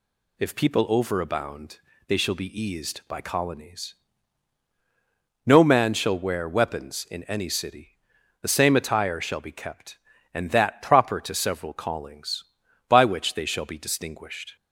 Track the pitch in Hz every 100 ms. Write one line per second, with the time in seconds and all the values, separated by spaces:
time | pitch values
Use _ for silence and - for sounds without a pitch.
0 | _ _ _ _ 101 - 147 110 110 113
1 | 117 98 78 76 71 73 76 - _ _
2 | _ 98 - 92 92 110 110 82 73 -
3 | _ 78 - 90 87 76 87 87 - _
4 | _ _ _ _ _ _ _ _ _ _
5 | _ _ _ _ - 147 160 127 113 107
6 | 110 92 95 87 82 95 117 78 - -
7 | - 87 87 104 87 - 82 73 - _
8 | _ _ _ _ - - 139 135 - 110
9 | 98 82 - 80 78 - 80 - - -
10 | _ _ _ - 90 117 104 - - 139
11 | - 87 - 87 101 87 80 - - 80
12 | 71 73 - - - _ _ _ _ 123
13 | 127 85 - - 76 - 73 80 - -
14 | 80 78 80 - - _ _